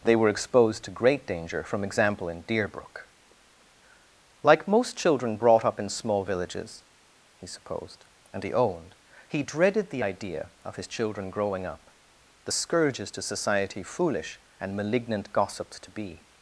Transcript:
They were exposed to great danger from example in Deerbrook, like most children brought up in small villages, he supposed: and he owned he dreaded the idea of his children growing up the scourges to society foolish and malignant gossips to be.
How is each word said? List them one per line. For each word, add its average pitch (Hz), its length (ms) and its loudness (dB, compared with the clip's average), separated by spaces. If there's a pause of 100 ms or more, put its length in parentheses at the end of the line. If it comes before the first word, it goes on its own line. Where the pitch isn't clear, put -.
They 117 120 6
were 110 140 6
exposed 110 540 4
to - 80 -10
great 123 360 2
danger 85 360 -4
from 104 200 -4
example 101 440 0
in 85 140 -8
Deerbrook, - 640 -6 (1400)
like 156 240 8
most 226 300 2
children 127 400 0
brought 113 260 8
up 113 160 0
in 104 80 -4
small 101 360 -2
villages, 90 580 -6 (600)
he 92 60 -16
supposed: - 580 -12 (260)
and 98 120 -8
he 101 100 -4
owned 92 400 0 (340)
he 139 140 -4
dreaded 185 520 0
the 127 120 -4
idea 95 500 -4 (140)
of 95 120 -10
his 92 100 -10
children 104 420 -4
growing 95 380 -2
up - 240 -12 (540)
the - 80 -4
scourges 143 600 0
to 98 120 -10
society 101 600 -2
foolish 117 580 -4 (200)
and 98 160 -6
malignant 107 560 -2
gossips - 480 -2
to - 100 -20
be. 90 380 -12 (140)